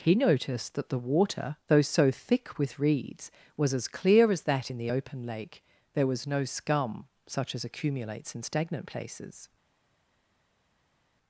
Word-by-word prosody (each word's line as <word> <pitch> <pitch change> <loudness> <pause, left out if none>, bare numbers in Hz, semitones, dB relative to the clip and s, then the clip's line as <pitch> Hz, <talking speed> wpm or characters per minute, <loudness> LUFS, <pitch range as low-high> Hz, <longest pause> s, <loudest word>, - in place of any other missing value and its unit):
He 170 +2 +6
noticed 135 - +2
that 145 - -5
the 135 - -1
water, 150 +4 0
though 150 -1 +7
so 145 0 +4
thick 245 - -1
with 140 -5 -3
reeds, 145 -3 0 0.3
was 145 -2 +1
as 130 -4 -1
clear 215 +3 +6
as 180 -6 0
that 135 -4 -1
in 130 -2 -8
the 120 +1 -3
open 130 0 -4
Lake; 110 -3 -10 0.3
there 140 -2 +3
was 130 +1 -2
no 140 -1 -1
scum 135 -1 -2 0.2
such 135 -1 -4
as 120 - -5
accumulates 120 -4 -5
in 115 - -9
stagnant 155 +7 -4
places. - - -11
140 Hz, 155 wpm, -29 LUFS, 125-150 Hz, 0.3 s, though